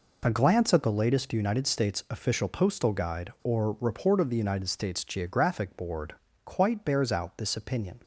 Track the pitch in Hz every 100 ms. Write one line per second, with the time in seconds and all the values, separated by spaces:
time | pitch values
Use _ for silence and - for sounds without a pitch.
0 | _ _ 120 107 139 226 226 165 117 104
1 | 113 135 - 113 101 113 135 - 104 -
2 | - 113 - - 98 - 196 - 113 95
3 | 85 85 87 - 123 113 107 104 120 113
4 | 190 202 143 117 101 98 92 - 101 87
5 | - 98 87 120 160 - 98 - 87 80
6 | 76 - _ _ - - 196 220 - 139
7 | 127 90 90 - 110 110 - 127 98 -